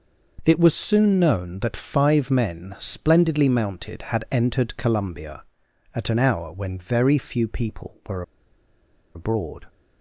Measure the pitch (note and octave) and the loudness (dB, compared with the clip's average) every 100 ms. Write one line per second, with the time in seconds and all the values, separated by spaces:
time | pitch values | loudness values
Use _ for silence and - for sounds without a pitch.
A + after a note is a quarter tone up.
0 | _ _ _ - - D#3+ D3 - - G#3 | _ _ _ -2 2 6 6 4 2 2
1 | G#3+ G3 E3+ F#2+ F2 F#2 A2+ - - C#3 | 4 4 2 2 -2 -4 -4 -6 -4 0
2 | C#3+ D3+ C3 C3 G#2+ E2 F#2 - - - | 4 2 2 0 0 -4 -14 -2 0 0
3 | D3+ E3+ E3 D3 C#3 B2 G#2 F2+ - G2 | 4 4 4 2 2 2 0 -6 -10 -10
4 | - A2+ - B2 A#2+ B2+ A#2+ - A#2+ A2 | -4 -4 -2 0 0 0 -4 -2 0 0
5 | G2 E2 D#2 C#2 - _ _ _ _ B2 | -2 -8 -12 -14 -18 _ _ _ _ -4
6 | G#2 A#2 C3 F2+ E2 F#2 F#2+ F#2 - A#2+ | -2 2 2 0 -6 -8 -6 -6 -2 2
7 | C3 C#3+ - B2 A2 - A2+ - - - | 2 2 0 -4 -2 -2 -4 -6 -14 -14
8 | - F#2+ F2 _ _ _ _ _ _ _ | -10 -8 -8 _ _ _ _ _ _ _
9 | _ E2+ A2 A2+ D#2+ - - _ _ _ | _ -8 -4 -4 -4 -12 -18 _ _ _